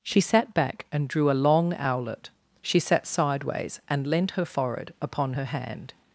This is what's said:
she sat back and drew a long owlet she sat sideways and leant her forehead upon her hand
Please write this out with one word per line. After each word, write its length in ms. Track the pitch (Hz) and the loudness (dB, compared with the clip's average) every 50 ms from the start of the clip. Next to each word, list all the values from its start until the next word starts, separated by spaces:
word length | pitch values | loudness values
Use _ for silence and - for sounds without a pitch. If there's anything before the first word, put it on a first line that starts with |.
| _ | _
she 180 | - - 202 | 4 4 4
sat 320 | 185 - - 220 233 - - | 4 6 2 2 2 2 0
back 340 | 175 139 127 - - - _ | 0 0 0 -4 -10 -12 _
and 160 | - 147 147 | -4 -2 -2
drew 220 | 131 - 160 147 143 | -2 0 2 2 4
a 80 | 135 | 4
long 380 | 135 139 147 156 165 170 175 175 | 4 4 6 4 4 4 0 -2
owlet 560 | - - 135 127 131 123 113 110 - - - _ _ _ _ _ _ | -2 -2 -2 -2 -2 -4 -6 -8 -10 -12 -20 _ _ _ _ _ _
she 180 | - - - 175 | -8 0 0 0
sat 260 | - - 175 - - | 2 4 0 0 0
sideways 760 | - - - 156 143 139 139 135 135 143 - - - - - _ - | -2 -2 0 0 0 0 -2 -4 -4 -4 -4 -6 -8 -10 -14 _ -4
and 160 | 143 143 135 | -2 -2 0
leant 240 | 143 156 170 185 185 | 0 0 0 0 0
her 160 | - 196 175 | -2 -4 -4
forehead 480 | - - - 131 123 113 - - - - _ | -2 -2 -2 -2 -2 -4 -6 -8 -12 -8 _
upon 320 | 151 - - - 139 131 | -8 -6 -2 -2 -2 -2
her 160 | 127 139 135 | -2 -4 -4
hand 480 | 117 147 135 123 - - - - 131 - _ _ _ | -4 -6 -6 -6 -6 -10 -10 -12 -16 -18 _ _ _